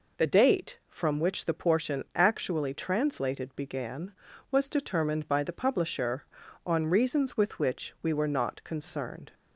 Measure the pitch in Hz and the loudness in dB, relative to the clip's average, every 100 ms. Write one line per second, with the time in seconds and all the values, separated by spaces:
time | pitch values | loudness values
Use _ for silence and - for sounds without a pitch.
0 | _ - 160 185 262 143 - - _ - | _ -2 4 6 6 4 -2 -18 _ -2
1 | 160 147 170 - - 160 170 160 - 139 | -2 2 0 -2 -4 0 2 2 0 -4
2 | - - 185 214 - 160 143 139 - 190 | -4 2 2 2 -4 -2 -2 -4 -2 0
3 | 294 - 135 135 131 - 139 135 120 131 | 0 0 -2 -2 -6 -6 -6 -4 -4 -6
4 | 185 _ - - _ 269 269 285 - 175 | -10 _ -20 -20 _ -2 0 -4 0 0
5 | 156 156 151 147 147 - 262 254 165 - | 0 -2 0 0 0 -2 -2 0 -2 -2
6 | 123 131 _ - - - - 165 156 185 | -2 -4 _ -20 -20 -12 -2 0 2 2
7 | 247 294 269 - 208 - 139 - - _ | 2 0 0 0 -2 0 -2 0 -10 _
8 | 165 151 151 143 120 - - 160 - 151 | -2 0 0 0 -2 -4 -8 -8 -6 -6
9 | 123 - 139 _ _ | -6 -10 -16 _ _